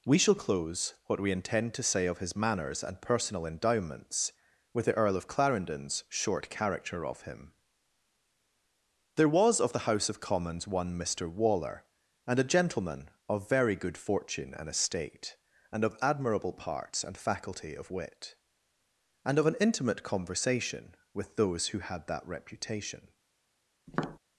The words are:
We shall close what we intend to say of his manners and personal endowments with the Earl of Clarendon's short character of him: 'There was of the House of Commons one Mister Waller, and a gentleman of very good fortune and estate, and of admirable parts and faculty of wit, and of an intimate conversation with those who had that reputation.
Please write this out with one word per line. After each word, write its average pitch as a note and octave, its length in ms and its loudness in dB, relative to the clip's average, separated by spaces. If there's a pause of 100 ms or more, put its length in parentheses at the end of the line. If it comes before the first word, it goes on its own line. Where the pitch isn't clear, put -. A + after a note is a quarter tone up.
We C3+ 120 8
shall - 180 6
close F2+ 600 -2 (100)
what G#2 140 0
we G2 120 2
intend A2 440 0
to B2+ 80 -6
say F#2 240 2
of F2 100 0
his F2 180 -6
manners G2 480 0
and - 180 -8
personal G#2 440 0
endowments E2 880 -2 (400)
with A#2 120 0
the A#2+ 100 2
Earl G#2 200 4
of F2+ 120 -4
Clarendon's E2+ 840 0
short - 400 -2
character F#2 560 -2
of B1+ 160 -6
him: C2+ 320 -16 (1600)
'There D#3 140 8
was G3+ 320 6
of - 120 2
the - 120 -2
House G#2+ 240 2
of G#2 100 -6
Commons E2+ 480 -2
one F2+ 300 -2
Mister F2 320 -4
Waller, F2 560 0 (400)
and B2 140 2
a C3 140 2
gentleman F2+ 580 0 (180)
of G2+ 180 0
very B2+ 280 4
good F2 220 -4
fortune - 580 -4
and D#2 120 -10
estate, - 680 -4 (340)
and G#2+ 120 0
of A2 180 0
admirable B2+ 520 2
parts - 500 -6
and F#2+ 120 -10
faculty F#2 600 -4
of - 160 -12
wit, - 460 -10 (880)
and C#3 120 4
of D3+ 80 4
an D#3 140 4
intimate F#3+ 420 2
conversation F#2 920 -2 (160)
with - 240 -8
those F#2 400 2
who G2 40 -2
had F2+ 280 -8
that D2+ 180 -4
reputation. - 840 -8 (1300)